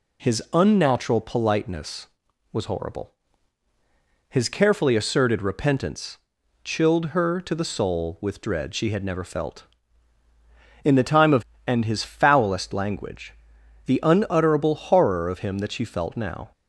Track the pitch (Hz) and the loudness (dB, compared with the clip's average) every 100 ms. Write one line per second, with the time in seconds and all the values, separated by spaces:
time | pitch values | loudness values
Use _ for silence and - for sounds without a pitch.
0 | _ _ 127 110 - 165 202 208 147 120 | _ _ -2 -2 0 4 4 4 4 0
1 | - 113 - 123 110 104 - 82 - - | 0 -2 0 -2 2 0 -2 -10 -10 -14
2 | - _ _ _ _ 110 - 98 - - | -18 _ _ _ _ -8 -6 -6 -6 -10
3 | - _ _ _ _ _ _ _ _ _ | -14 _ _ _ _ _ _ _ _ _
4 | _ _ _ 131 113 - 202 202 147 110 | _ _ _ -2 -2 0 2 2 2 2
5 | - 151 127 107 98 - 147 139 82 - | 0 0 0 0 -2 -2 -2 0 -4 -8
6 | - - _ _ _ _ - - 160 170 | -14 -18 _ _ _ _ -10 0 2 2
7 | 165 180 170 175 180 160 165 - 98 85 | 0 -2 -2 -4 -6 -6 -6 -2 -2 0
8 | 82 82 101 - 113 85 67 - 113 104 | -4 -4 -6 -6 -6 -4 -4 -4 -4 -4
9 | 95 90 95 87 76 - - _ _ _ | -6 -6 -6 -6 -6 -10 -20 _ _ _
10 | _ _ _ _ _ - _ - 151 135 | _ _ _ _ _ -20 _ -2 2 2
11 | 123 156 156 135 - _ - 120 113 104 | 4 4 6 4 0 _ -2 -2 0 -4
12 | - - 147 143 107 92 - 101 101 101 | -6 2 4 6 2 -2 -6 -4 -4 -6
13 | - - - - _ _ _ - - 127 | -10 -14 -20 -20 _ _ _ -14 -2 0
14 | - 180 214 170 160 151 156 151 - 185 | 4 2 4 2 2 2 0 -2 2 4
15 | 131 90 85 92 104 98 104 - 117 - | 4 0 -2 -4 -6 -4 -6 -6 -6 -4
16 | 85 120 98 - - _ | -6 -6 -8 -8 -14 _